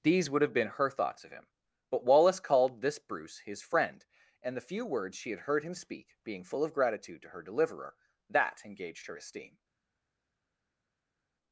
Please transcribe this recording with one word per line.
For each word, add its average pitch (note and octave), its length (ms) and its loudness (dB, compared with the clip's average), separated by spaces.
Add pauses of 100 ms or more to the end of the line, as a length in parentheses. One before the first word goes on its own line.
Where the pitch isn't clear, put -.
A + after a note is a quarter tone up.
These D#3+ 280 4
would C#3+ 100 2
have C#3+ 120 2
been A2 160 2
her C#3 200 0
thoughts - 340 -4
of - 60 -20
him; - 160 -18 (460)
but B2+ 120 -2
Wallace D#3 360 8
called C3 420 4
this C#3 160 -2
Bruce D#2+ 400 -10
his G2+ 240 -12
friend! - 420 0 (380)
and B2+ 160 -6
the A#2+ 100 -10
few G#3 160 -6
words A2 320 -4
she - 140 -10
had G2 120 -6
heard D3 220 0
him F3 120 -10
speak, - 480 -16
being F#2+ 200 -10
full C#3 200 -4
of D#3 100 -4
gratitude A2 480 -2
to E2 80 -20
her E2+ 140 -14
deliverer, F#2 500 -4 (340)
that A#2 380 0
engaged F#2 400 -12
her F2 120 -12
esteem. - 420 -16 (1900)